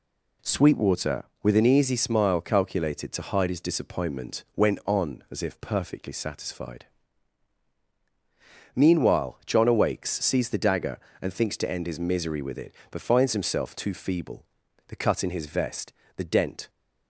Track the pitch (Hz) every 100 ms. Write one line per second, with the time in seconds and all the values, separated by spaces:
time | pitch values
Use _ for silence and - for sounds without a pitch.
0 | _ _ _ _ - - 147 151 101 90
1 | 76 64 - _ 104 104 117 139 131 127
2 | - 113 101 90 - 104 92 92 78 73
3 | - - - 98 92 90 87 80 - -
4 | 87 67 62 - _ - 107 101 - 101
5 | 82 60 _ 76 82 - - 104 90 -
6 | - - - 78 - - 62 60 - _
7 | _ _ _ _ _ _ _ _ _ _
8 | _ _ _ _ _ - _ - 147 170
9 | 113 85 65 - - 117 113 117 82 67
10 | - - - 131 120 98 104 95 73 60
11 | _ _ 95 - 113 - - 90 85 76
12 | 87 90 82 76 67 64 55 _ - 82
13 | - 123 131 107 - 78 65 - 104 90
14 | - 90 80 58 _ _ _ _ _ -
15 | 117 95 90 87 76 90 71 - - _
16 | _ - 87 107 82 - - _ _ _